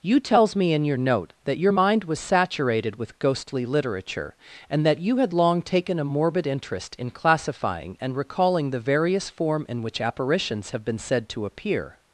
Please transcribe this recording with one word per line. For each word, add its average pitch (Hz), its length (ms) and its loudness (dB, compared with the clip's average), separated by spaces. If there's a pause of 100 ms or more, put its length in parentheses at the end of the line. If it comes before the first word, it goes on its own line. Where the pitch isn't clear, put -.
You 226 160 4
tells 247 360 4
me 180 180 2
in 151 100 2
your 147 140 0
note 123 360 0 (120)
that 135 140 -2
your 190 120 4
mind 202 360 4
was 160 160 -4
saturated 123 760 0
with - 220 -10
ghostly 131 480 -2
literature, 117 680 -4 (340)
and 151 160 2
that 151 140 4
you 226 160 0
had 240 160 2
long 170 280 4
taken 180 380 0
a 147 60 -2
morbid 156 420 0
interest 135 540 -6
in 123 100 -6
classifying 101 880 -2
and 131 160 -4
recalling 160 560 0
the 127 80 -4
various 156 520 0
form 156 380 -2
in 120 140 -4
which 113 180 -6
apparitions 127 680 -2
have 110 140 -6
been 117 140 -2
said 120 300 -2
to 107 180 -6
appear. 101 520 -6 (160)